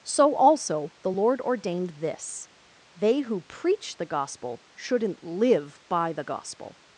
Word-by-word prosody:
So 285 -2 +5
also 170 - +4
the 185 - -1
lord 225 +8 +2
ordained 180 -8 -3
this 160 -1 -6 0.5
they 225 +7 +3
who 225 -9 -4
preach 390 - -2
the 170 - -5
Gospel 140 -6 -5
shouldn't 230 -8 -2
live 170 - +1
by 170 -2 0
the 150 -3 -7
Gospel." - - -9
185 Hz, 140 wpm, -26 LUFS, 165-250 Hz, 0.5 s, So